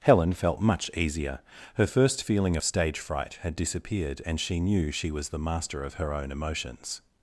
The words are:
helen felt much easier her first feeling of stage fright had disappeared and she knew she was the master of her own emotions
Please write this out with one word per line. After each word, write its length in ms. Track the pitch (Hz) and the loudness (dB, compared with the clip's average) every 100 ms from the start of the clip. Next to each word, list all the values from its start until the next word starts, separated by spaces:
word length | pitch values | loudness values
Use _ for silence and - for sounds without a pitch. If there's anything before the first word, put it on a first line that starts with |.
helen 320 | - 110 82 | 8 8 6
felt 260 | 90 87 - | 2 0 2
much 300 | 110 87 - | 2 2 -2
easier 460 | 85 80 76 69 67 _ - - | -2 -2 -2 -6 -8 _ -20 -8
her 100 | - | 0
first 380 | 104 127 135 - | 2 6 4 2
feeling 340 | - 104 95 | 0 2 4
of 80 | 80 | 2
stage 360 | - 95 80 76 | 0 0 0 -2
fright 400 | - 73 - - | -6 -6 -6 -6
had 140 | 90 80 | -6 -4
disappeared 640 | 85 87 - 104 76 69 | -4 -4 -4 -4 -2 -4
and 140 | - 80 | -4 -4
she 220 | - 87 | -2 0
knew 300 | 90 101 76 | 2 2 0
she 180 | - 82 | -2 -4
was 180 | 76 71 | -4 -6
the 100 | 76 | -4
master 440 | 80 82 - 71 | -2 -4 -4 -6
of 120 | 69 | -8
her 180 | - 78 | -4 -4
own 180 | 73 69 | -4 -6
emotions 720 | 71 78 78 71 60 - - _ _ | -6 -6 -6 -8 -12 -14 -14 _ _